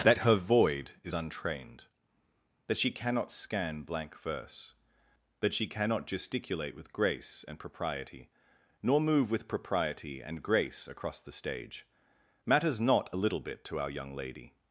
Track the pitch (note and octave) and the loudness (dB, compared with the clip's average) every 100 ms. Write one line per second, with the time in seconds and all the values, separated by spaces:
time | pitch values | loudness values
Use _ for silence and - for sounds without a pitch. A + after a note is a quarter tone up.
0 | G#2+ A#2 A#2+ G#2 F2+ A#2+ F2 C#2+ C2+ - | 8 8 6 6 6 6 6 4 -6 -12
1 | F#2 E2+ D#2+ - E2+ D2 A#1+ A#1 - _ | -6 -4 -6 -6 -4 -6 -10 -20 -20 _
2 | _ _ _ _ _ _ - A2 C3 - | _ _ _ _ _ _ -4 0 0 -2
3 | A#2+ B2 - - - G#2 E2+ D2+ C#2+ D#2+ | -2 -2 -2 -6 -4 -2 -2 -4 -4 -4
4 | D#2 - E2 C#2+ A1+ - - _ _ _ | -6 -8 -6 -4 -6 -12 -14 _ _ _
5 | _ _ _ _ G#2 - A2 G#2+ G#2+ A2 | _ _ _ _ -2 0 -4 -2 0 0
6 | - G2 - B2 - F2 D2 C#2+ D#2+ - | -2 -6 -4 -6 -2 -4 -4 -8 -12 0
7 | G2+ C2 - - - D2+ - - E2 C#2+ | 2 2 -8 -12 -12 -12 -12 -4 -4 -4
8 | C2 C2+ B1 _ _ _ _ _ A2+ D3 | -8 -14 -20 _ _ _ _ _ 2 4
9 | D#3 D3+ A2+ A2 - G2+ - F#2 D#2+ D2+ | 6 4 4 0 0 -6 0 2 2 -2
10 | D#2 C2+ A#1+ D#2+ D2 G#2+ C#2 - - C#2 | -8 -10 -8 -8 2 2 2 -6 -14 -8
11 | E2 - - - D#2+ B1+ A1+ - - _ | -8 -8 -10 -8 -6 -6 -10 -14 -18 _
12 | _ _ _ _ - C#3+ E3 A2 A#2+ A#2 | _ _ _ _ 2 4 4 2 4 4
13 | - F#2 G#2 E2 C#2 A1+ - D#2 C#2+ C#2 | 2 0 2 0 -4 -10 -6 -4 -4 -6
14 | C#2 C#2 C2 - B1 _ _ | -8 -8 -8 -10 -16 _ _